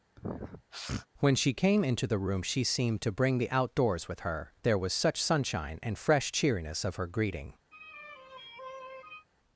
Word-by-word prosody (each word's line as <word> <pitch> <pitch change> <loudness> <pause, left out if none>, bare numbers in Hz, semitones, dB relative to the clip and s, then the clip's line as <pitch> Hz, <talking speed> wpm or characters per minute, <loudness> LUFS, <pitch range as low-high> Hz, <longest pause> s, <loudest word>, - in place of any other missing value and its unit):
When 140 -2 +5
she 135 +1 +3
came 200 +2 +4
into 125 - 0
the 110 -3 0
room, 95 -1 -2
she 130 +8 0
seemed 115 -2 +1
to 115 - -2
bring 130 +5 +2
the 120 - -1
outdoors 125 - +1
with - - -9
her, - - -6
there 115 -4 +4
was 95 -1 -2
such - - +2
sunshine 80 +3 0
and 105 -4 -5
fresh 150 -4 +2
cheeriness 90 - 0
of - - -3
her 95 - -4
greeting. 95 0 -4
115 Hz, 150 wpm, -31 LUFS, 95-130 Hz, -, When